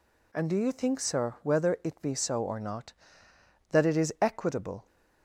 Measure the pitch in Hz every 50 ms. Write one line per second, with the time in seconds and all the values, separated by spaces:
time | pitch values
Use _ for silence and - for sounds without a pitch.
0 | _ _ _ _ _ _ - 147 165 160 180 196 220 254 262 - 262 254 269 262
1 | - - - 135 120 117 117 - - 147 147 156 165 175 180 - - 160 - _
2 | - 143 135 - - - 127 117 113 95 110 110 107 104 104 113 - - _ _
3 | - - - - - - - - - _ _ _ _ _ - 156 156 165 156 160
4 | 160 156 - _ 208 226 - - - 175 139 117 - 95 95 101 - _ _ _
5 | _ _ _ _